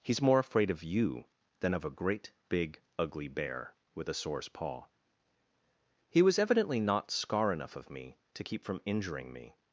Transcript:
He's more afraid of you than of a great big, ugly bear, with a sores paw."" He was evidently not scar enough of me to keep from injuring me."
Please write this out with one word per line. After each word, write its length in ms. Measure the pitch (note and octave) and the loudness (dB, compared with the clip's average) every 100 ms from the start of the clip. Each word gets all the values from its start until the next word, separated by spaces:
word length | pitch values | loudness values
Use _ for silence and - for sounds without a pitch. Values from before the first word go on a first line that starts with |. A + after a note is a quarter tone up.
He's 200 | - A#2+ | -2 2
more 180 | C3+ C3 | 4 4
afraid 300 | - A2+ G2+ | 4 2 2
of 140 | E2 | 0
you 420 | E2 G2 G#2 B1 - _ _ _ | -2 0 0 -2 -12 _ _ _
than 140 | F#2 | 0
of 120 | F2+ | 0
a 40 | D2+ | -4
great 420 | C#2 F2+ G#2+ - _ _ | -2 -2 -2 -6 _ _
big, 300 | F2+ D#2+ D#2 _ - | 0 0 -6 _ -4
ugly 300 | E2 D2+ C#2+ | -4 -4 -6
bear, 460 | C2+ C#2+ B1+ A#1+ _ _ | -4 -4 -6 -10 _ _
with 140 | - D#2 | -8 -6
a 40 | |
sores 360 | D2+ D#2+ C#2+ - | -4 -4 -6 -6
paw."" 360 | - D#2+ B1 - _ _ _ _ _ _ _ _ _ _ _ _ | -8 -8 -8 -14 _ _ _ _ _ _ _ _ _ _ _ _
He 120 | E3+ | 6
was 180 | F#3+ F#3 | 6 4
evidently 400 | G#3+ A#3 G#3 B2 | 4 4 4 2
not 320 | G#2 G2+ - | 2 2 0
scar 420 | - - G#2+ G#2+ | -6 -2 2 2
enough 220 | E2+ C2 | 0 -4
of 140 | C#2 B1+ | -10 -12
me 280 | C#2 B1+ - _ | -12 -12 -18 _
to 100 | - | -12
keep 220 | - A2 | -8 -8
from 180 | - F#2 | -6 -6
injuring 480 | - G#2+ F#2+ C#2+ B1+ | -2 -2 -2 -8 -10
me." 220 | B1 A#1 _ _ | -14 -16 _ _